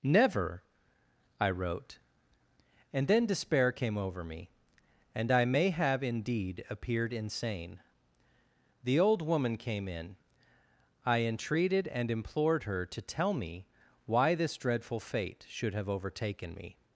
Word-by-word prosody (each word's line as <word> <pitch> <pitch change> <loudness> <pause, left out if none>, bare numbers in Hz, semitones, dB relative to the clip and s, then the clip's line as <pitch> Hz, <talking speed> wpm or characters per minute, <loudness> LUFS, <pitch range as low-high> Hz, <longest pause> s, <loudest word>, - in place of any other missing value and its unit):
"'Never,' 145 - +4 0.8
I 100 -2 +3
wrote. 90 -7 -5 0.9
And 135 0 0
then 230 +3 +6
despair 155 - +3
came 120 -5 -2
over 95 -3 -4
me, 80 0 -11 0.6
and 115 +3 -1
I 125 -1 +7
may 140 +10 +4
have 140 -7 +1
indeed 115 -6 -3
appeared 115 +2 -2
insane. 105 -5 -5 1.0
The 130 +5 +3
old 210 +1 +6
woman 150 -8 +1
came 110 -4 -4
in. 85 +1 -8 0.9
I 120 -1 +4
entreated 160 +11 +1
and 120 -5 -2
implored 150 +7 +1
her 95 -3 -3
to 90 - -9
tell 190 +6 -1
me 90 - -6 0.4
why 125 +9 +4
this 165 -2 -1
dreadful 120 -2 -2
fate - - -5
should 110 -3 -3
have 105 -1 -4
overtaken 100 -2 -5
me. - - -14
120 Hz, 130 wpm, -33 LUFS, 100-150 Hz, 1.0 s, I